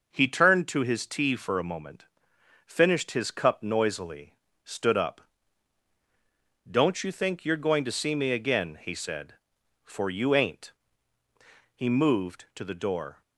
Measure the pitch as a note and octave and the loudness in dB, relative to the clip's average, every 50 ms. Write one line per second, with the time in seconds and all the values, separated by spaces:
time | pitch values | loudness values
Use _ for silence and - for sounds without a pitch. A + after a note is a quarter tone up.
0 | _ _ _ - C3+ C3 - - E3+ F#3 F#3+ F#3 E3+ - - D3 B2 B2 A#2+ A2 | _ _ _ 0 0 0 4 4 6 6 6 4 2 0 -2 -2 0 0 -2 -2
1 | - - - - D3 C#3 B2+ A2+ - - G2 F#2 E2+ F2 E2+ D#2+ D2+ D2 C#2+ - | -4 -8 -4 -4 -2 -2 -2 -4 -4 -2 -2 -2 -2 -4 -8 -10 -12 -14 -18 -20
2 | - _ _ _ _ _ _ _ _ _ _ _ _ _ - - E3 F#3 F3+ D#3 | -20 _ _ _ _ _ _ _ _ _ _ _ _ _ 2 4 4 4 4 0
3 | - - - - - - - - - B2+ A#2 - A2 G#2 A2 A2+ A2 G#2+ G2 - | -2 -4 -4 -4 -4 -4 -6 2 2 2 2 2 -4 0 2 2 2 2 0 -4
4 | F#2 E2+ D#2 D2 C#2+ - _ _ _ _ _ _ _ - - - - A#2 A2 G2+ | -10 -12 -12 -14 -16 -20 _ _ _ _ _ _ _ -16 -12 0 2 2 4 4
5 | F2 C#2+ - - - _ _ _ _ _ _ _ _ _ _ _ _ _ _ _ | 0 0 -4 -10 -20 _ _ _ _ _ _ _ _ _ _ _ _ _ _ _
6 | _ _ _ _ _ _ _ _ _ _ _ _ _ - F#2 A#2 C#3 F#3 F#3+ - | _ _ _ _ _ _ _ _ _ _ _ _ _ -2 2 2 2 2 2 -2
7 | - F#3+ F3+ - F#3+ F#3+ F3+ - - D3+ E3 D#3 D3 D#3 D#3 D3+ C3+ B2 - - | -8 -8 -4 -4 -4 -4 -4 -4 -4 -4 -4 -2 0 0 2 2 0 -2 -6 -4
8 | - D3+ D3+ D3 C#3 C3 B2+ A#2 A2 C3+ C3 A2 F2+ D#2+ D2+ - - F2+ F#2+ - | -4 -4 -2 -2 0 -2 -2 -2 0 0 0 0 0 -2 -8 -12 -10 -10 -10 -8
9 | - - D#2+ D2+ D2 - - _ _ _ _ _ _ _ _ _ _ - - - | -8 -8 -8 -8 -10 -14 -20 _ _ _ _ _ _ _ _ _ _ -16 -6 -4
10 | G2 F#2+ F#2 G2 A#2+ C#3 C#3 C#3+ B2+ F2 D#2 _ - - _ _ _ _ _ _ | -4 -4 -2 -2 0 2 2 2 2 0 -6 _ -20 -20 _ _ _ _ _ _
11 | _ _ _ _ _ _ _ _ _ - - - _ _ _ _ B2+ B2 B2 C3 | _ _ _ _ _ _ _ _ _ -20 -20 -20 _ _ _ _ -2 0 2 4
12 | D#3 D3+ B2+ G2+ F#2 F2 - - - _ _ - G#2+ F2+ F#2 F2 G#2+ G2+ F#2 E2+ | 4 4 4 2 0 -6 -10 -14 -20 _ _ -12 -10 -10 -8 -6 -4 -4 -4 -4
13 | D2+ C#2+ D2 _ _ _ _ | -6 -8 -14 _ _ _ _